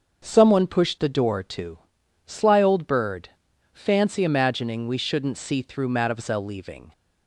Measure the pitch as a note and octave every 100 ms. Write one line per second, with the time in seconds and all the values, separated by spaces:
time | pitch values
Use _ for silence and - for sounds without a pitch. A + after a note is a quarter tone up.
0 | _ _ - A3+ A3 G3 F#3 - F3 -
1 | D3+ C#3 A#2 G2+ - - E2+ E2 _ _
2 | _ _ - - G#3+ G#3 G3 F#3+ D3+ C3
3 | G#2+ F#2 - _ _ _ _ _ - G3+
4 | G#3 - F3 C#3+ C3 A#2+ A#2 A2+ A#2 B2+
5 | - D3+ C3+ A#2+ - C#3 B2 - C3 B2
6 | A#2 A2+ - G#2+ G2+ G2 - B1 B1 _
7 | _ _